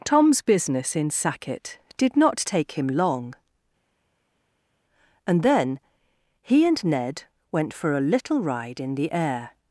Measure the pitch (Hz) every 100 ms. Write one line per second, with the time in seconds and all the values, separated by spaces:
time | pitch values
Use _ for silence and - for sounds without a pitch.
0 | - 294 311 277 - 190 - 131 127 165
1 | 151 - 170 - - - - - _ -
2 | 254 285 302 - - 185 147 - 135 139
3 | 180 131 120 - _ _ _ _ _ _
4 | _ _ _ _ _ _ _ _ _ _
5 | _ _ - 175 226 269 131 135 _ _
6 | _ _ _ _ - 277 339 311 180 139
7 | 123 151 - _ _ 170 156 - 160 143
8 | 139 247 - 302 170 123 117 123 135 135
9 | 151 175 160 123 117 _ _